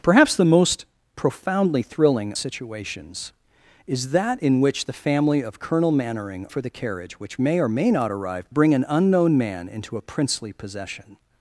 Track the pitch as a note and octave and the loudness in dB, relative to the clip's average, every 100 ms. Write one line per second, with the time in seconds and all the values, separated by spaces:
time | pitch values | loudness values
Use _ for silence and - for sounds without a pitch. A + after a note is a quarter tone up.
0 | - G#3+ D4+ - E3+ E3 F3 - - _ | 6 6 6 4 6 6 4 0 -10 _
1 | _ - - - - F#3+ G3 C#3+ - - | _ -4 -2 -2 -4 0 0 0 -4 2
2 | D3+ B2 G#2 - C3+ - A#2 G#2+ G2 F#2+ | 4 4 -4 -8 -8 -10 -12 -10 -10 -12
3 | D#2 F#2+ - _ _ _ _ _ - C3 | -14 -16 -16 _ _ _ _ _ -6 -4
4 | C3 E3 A3 B3 C#3+ C3 C#3 - - - | 0 0 0 -2 2 4 2 0 -10 -6
5 | D3+ C#3+ D3 D3 A2+ - - D#3+ E3 C#3+ | -2 0 2 0 -2 -12 -4 0 2 0
6 | A#2+ A2 G2+ F#2 F#2+ C#3 B2 - B2 F#2 | -2 -6 -8 -10 -10 -8 -10 -8 -8 -8
7 | F2 - G2+ - C3 F3 C3 A2+ A3 F#3 | -10 -14 -12 -2 0 2 0 0 2 2
8 | A2 G2 F#2+ F2+ F2+ C3+ D#3 C#3 B2+ D3+ | 0 -4 -6 -8 -4 2 4 4 2 2
9 | F#3+ F#3 E3+ C#3+ A2+ F2+ F2+ A2 G2+ A2 | 2 4 4 2 0 -4 -10 -12 -8 -10
10 | - - C#3 - A2 - G2+ G2+ F#2+ - | -8 -4 -2 -4 -8 -12 -12 -10 -12 -14
11 | - G2 _ _ | -18 -20 _ _